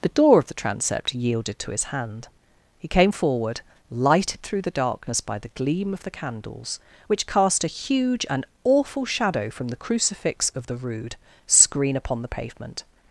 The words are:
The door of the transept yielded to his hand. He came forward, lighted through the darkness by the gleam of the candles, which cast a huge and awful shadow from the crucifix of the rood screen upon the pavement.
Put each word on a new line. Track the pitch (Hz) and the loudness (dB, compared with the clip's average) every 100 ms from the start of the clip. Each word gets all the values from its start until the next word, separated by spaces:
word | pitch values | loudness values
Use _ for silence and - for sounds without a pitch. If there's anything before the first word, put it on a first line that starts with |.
The | 175 | 0
door | - 302 208 | 4 8 8
of | - | 6
the | |
transept | - - 104 - - - | -6 -4 -4 -4 -4 -4
yielded | 123 120 113 113 104 | -2 -2 -2 -4 -8
to | - | -8
his | 104 | -6
hand. | - 139 117 110 - _ _ _ _ _ | -4 -6 -6 -10 -16 _ _ _ _ _
He | 165 | 0
came | 190 190 | 4 4
forward, | - 156 127 110 120 _ _ _ | 4 0 2 -2 -6 _ _ _
lighted | 117 135 165 190 - | 0 4 4 4 -8
through | - 202 | -6 -4
the | 185 | -4
darkness | - 127 113 - 117 | -2 -2 -4 -4 -4
by | - 107 | -4 -8
the | 113 | -8
gleam | - 131 175 202 | -4 -2 0 -4
of | 190 | -6
the | 196 | -10
candles, | - 147 113 110 113 113 - _ - - | -10 -10 -8 -12 -12 -10 -12 _ -20 -2
which | 208 - | -2 2
cast | 208 190 - | 4 4 2
a | 247 | -2
huge | - - 269 254 247 - | -6 -2 0 0 -2 -2
and | 262 - _ | -4 -6 _
awful | 247 277 277 277 | 4 4 4 -4
shadow | 254 - 214 135 107 | -4 0 0 0 -4
from | - 123 | -6 -6
the | |
crucifix | 120 - 233 - 196 165 - - | -6 -2 0 0 -2 -4 -2 -4
of | 131 120 | -4 -8
the | 123 | -8
rood | 127 113 117 - _ _ - | -6 -6 -8 -14 _ _ 2
screen | - - 147 139 | 4 6 4 0
upon | 135 - 120 | 0 -2 -4
the | 117 | -4
pavement. | - 117 - 120 - - _ _ | -8 -8 -12 -14 -14 -18 _ _